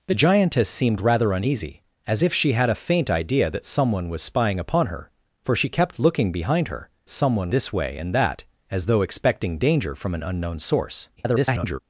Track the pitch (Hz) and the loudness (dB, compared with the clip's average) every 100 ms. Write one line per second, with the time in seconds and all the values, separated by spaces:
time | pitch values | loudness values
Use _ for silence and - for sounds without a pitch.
0 | - 185 175 202 185 135 107 - 123 104 | -2 2 4 4 4 2 2 2 2 2
1 | 104 117 110 92 113 135 76 - _ _ | 2 2 2 0 0 -2 -4 -10 _ _
2 | - 110 175 - 151 117 123 104 - 175 | -2 2 2 2 0 2 0 -2 0 0
3 | 127 85 82 135 85 76 - - 131 98 | 2 -2 0 0 0 0 0 2 2 0
4 | 87 82 - 127 110 92 82 170 120 71 | -2 -4 -2 0 0 0 -2 -2 -2 -6
5 | - _ _ _ - 117 - - 175 - | -14 _ _ _ -2 0 0 0 -2 2
6 | 147 - 101 85 85 165 156 65 - _ | 2 2 -2 -2 -2 -2 -2 -8 -14 _
7 | - - 139 110 90 123 - 95 67 71 | -4 0 2 0 0 -2 0 -2 -2 -4
8 | 87 113 101 - - _ _ 95 87 110 | -2 0 0 -2 -16 _ _ -4 2 2
9 | 95 - 127 - 95 78 131 160 92 69 | 2 0 0 0 -4 0 0 0 -2 -6
10 | 98 85 78 92 85 80 - 139 - - | -4 -4 -4 -4 -4 -4 -2 -2 -2 -8
11 | - _ - 123 139 - 92 69 | -10 _ -2 0 2 0 -4 -6